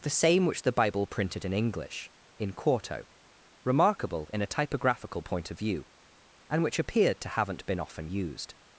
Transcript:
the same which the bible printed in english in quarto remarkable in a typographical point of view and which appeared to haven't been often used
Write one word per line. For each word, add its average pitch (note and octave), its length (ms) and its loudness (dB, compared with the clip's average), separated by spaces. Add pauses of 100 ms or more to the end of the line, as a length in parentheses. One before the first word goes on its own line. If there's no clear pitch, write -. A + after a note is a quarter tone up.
the - 80 -4
same F3 380 6
which - 160 -2
the C3 80 4
bible G#2 340 2
printed - 400 -4
in F#2 80 0
english G2+ 560 -2 (300)
in G2+ 140 -4
quarto G#2 520 -2 (580)
remarkable B2+ 680 2
in G#2 80 -2
a G2+ 60 2
typographical B2+ 760 -2
point F2 300 -4
of F2 80 -10
view G2 300 -4 (600)
and D#3+ 140 0
which D#3 160 0
appeared D#3+ 440 2
to - 80 -8
haven't G2 360 -2
been F2+ 140 -2
often D#2+ 280 -8
used E2 500 -6 (240)